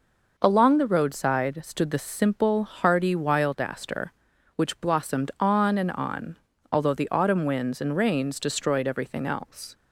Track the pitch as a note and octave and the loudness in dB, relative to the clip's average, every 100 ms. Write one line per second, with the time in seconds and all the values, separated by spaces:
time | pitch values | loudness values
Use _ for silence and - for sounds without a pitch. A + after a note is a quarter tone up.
0 | _ _ _ _ G3+ G3+ B3 D4 C4 F3 | _ _ _ _ 4 6 6 4 2 2
1 | D3 - C#3 C3 C3+ D3 - - D#3+ D3 | 2 0 0 0 -2 -6 -12 -4 -2 -2
2 | - - G#3 G3+ A3 G#3+ G#3 - F3+ F3 | -6 0 0 2 0 0 -4 0 2 4
3 | F#3 F3 D3 D3 D3 C#3 A#2+ - - - | 2 0 2 2 2 -2 -6 -6 -10 -8
4 | - _ _ _ _ - D#3+ - F3 D#3 | -8 _ _ _ _ -4 -4 -2 0 0
5 | - C3+ C3+ - G3 G#3 G3+ G3+ F3+ - | 0 -2 -2 0 2 4 2 2 -2 -4
6 | C3+ - - E3 _ _ _ D3+ D3 C#3 | -6 -6 -10 -14 _ _ _ 0 2 0
7 | D3 D#3+ G3 F#3 D3 C3+ B2+ B2+ C#3+ D3+ | 0 2 2 2 0 0 -2 -4 -2 0
8 | A3+ D3 C#3 C#3 D3 - D#3 C#3 C3+ C3 | 0 0 -2 -4 -4 -2 0 0 0 -4
9 | B2+ - C#3 - - - - - _ | -6 -6 -4 -6 -8 -18 -20 -20 _